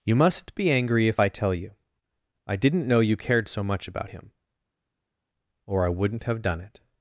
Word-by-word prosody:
'You 110 - +2
mustn't 165 +7 +2
be 190 -6 +1
angry 120 -4 +3
if 110 -1 +2
I 100 - +6
tell 95 0 -2
you. 90 +4 -8 0.7
I 100 - -2
didn't 140 - +2
know 120 -2 +5
you 110 -1 +2
cared 115 -4 +1
so 105 - -5
much 100 -1 -4
about - - -8
him, - - -18 1.4
or 95 -2 0
I 90 - +1
wouldn't 100 +6 -2
have 115 -1 -3
done 90 -6 -2
it. 105 +5 -19
110 Hz, 195 wpm, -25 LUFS, 100-120 Hz, 1.4 s, I